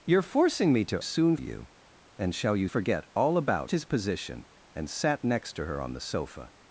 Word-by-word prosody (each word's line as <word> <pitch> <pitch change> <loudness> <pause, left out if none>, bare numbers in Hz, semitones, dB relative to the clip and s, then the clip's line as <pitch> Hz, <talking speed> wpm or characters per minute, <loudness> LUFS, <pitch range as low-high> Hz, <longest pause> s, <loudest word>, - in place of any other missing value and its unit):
'You're 180 +3 +6
forcing 230 - +4
me 110 -4 +3
to - - -3
soon 165 0 +3
you.' - - -11 0.5
'And 90 -2 -2
shall 105 - +1
you 95 -1 0
forget 95 - -1
all 165 +4 +3
about 170 - 0
his 170 -5 0
position 100 - -4 0.3
and 75 -2 -7
sat 145 -4 0
next 120 -2 -1
to - - -5
her 70 -1 -5
on 65 -1 -7
the 65 - -10
sofa. - - -6
125 Hz, 195 wpm, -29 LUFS, -, 0.5 s, You're